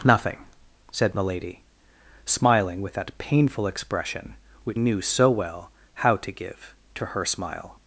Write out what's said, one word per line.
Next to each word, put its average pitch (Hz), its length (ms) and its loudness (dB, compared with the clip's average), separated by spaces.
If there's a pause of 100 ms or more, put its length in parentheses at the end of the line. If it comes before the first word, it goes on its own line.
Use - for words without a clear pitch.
Nothing," - 420 4 (460)
said 101 220 0
Milady, 92 480 -4 (640)
smiling 101 560 2
with 98 120 -6
that - 260 -8
painful 139 480 2
expression 98 680 -6 (280)
which 110 160 -4
knew 117 260 2
so 131 280 4
well 90 400 -4 (260)
how 117 200 4
to - 160 -8
give - 420 -14 (220)
to 123 100 -6
her 95 200 -4
smile. 85 500 -8 (120)